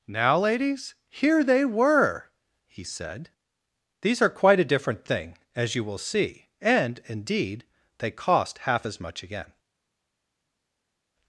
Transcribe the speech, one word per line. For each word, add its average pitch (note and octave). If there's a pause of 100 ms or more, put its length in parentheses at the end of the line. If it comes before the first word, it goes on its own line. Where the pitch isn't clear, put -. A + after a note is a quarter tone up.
"Now, A#2
ladies, B3 (140)
here D#4
they C4
were!" A#3 (340)
he -
said. F2 (720)
"These A#3
are G3+
quite G3
a E3+
different C3
thing, F2 (180)
as A#2+
you A#2+
will G#2
see; - (120)
and, D#3
indeed, A2 (340)
they A2+
cost -
half A#2+
as G#2
much E2+
again." F#2 (1800)